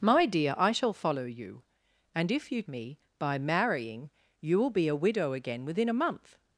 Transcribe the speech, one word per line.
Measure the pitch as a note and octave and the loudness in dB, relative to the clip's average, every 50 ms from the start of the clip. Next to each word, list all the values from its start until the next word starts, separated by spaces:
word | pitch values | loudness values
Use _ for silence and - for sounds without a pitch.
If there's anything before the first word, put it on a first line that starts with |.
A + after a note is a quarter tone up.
| G3 | 6
'My | G#3 B3 D#4+ F4 | 6 6 6 6
dear, | B3 F3+ D#3+ D3+ C#3 - | 4 2 2 2 2 2
I | - F3+ G#3 | 2 2 2
shall | A#3 - C4 A#3 F#3+ | 4 2 0 -2 -2
follow | - - E3 D3 C3+ B2+ | 0 0 0 0 0 -4
you. | B2 A#2 A#2+ A2+ F#2 G#2 B2 _ _ _ _ _ _ _ _ _ _ _ | -6 -8 -10 -12 -12 -12 -16 _ _ _ _ _ _ _ _ _ _ _
And | E3 E3+ F3 | -2 0 2
if | A#3 D4 - - | 0 -2 -2 -4
you | B3+ A#3 G#3+ | -6 -6 -4
me, | - C3+ B2 A2+ A#2+ D3 _ _ _ _ _ | -6 -8 -8 -8 -10 -12 _ _ _ _ _
by | D3+ C#3+ C#3 | -2 -2 -2
marrying, | C#3 C3+ D3+ E3 F3+ A3 B3 F#3 C3+ A2+ A2+ A2 A#2 C#3+ D3 _ _ _ _ _ _ | -2 0 0 0 2 2 0 0 -2 -4 -8 -10 -12 -14 -16 _ _ _ _ _ _
you | - D3+ F3 G3 | -2 0 2 2
will | B3 C#4 | 2 2
be | G#3+ F#3+ E3 D3+ | 2 2 2 2
a | D3 | 0
widow | D3 D#3+ G#3+ A3+ G#3+ E3 C#3 C3 | 2 0 0 2 0 -2 -2 -2
again | C3 B2+ B2+ A#2+ A#2+ B2+ | -4 -4 -6 -6 -6 -6
within | D3 E3 G3+ A#3 A#3 | -6 -2 -2 0 0
a | A3+ B3 | 0 0
month. | E4 E4+ A#3 - _ - - _ _ _ _ | 0 -2 -4 -6 _ -20 -20 _ _ _ _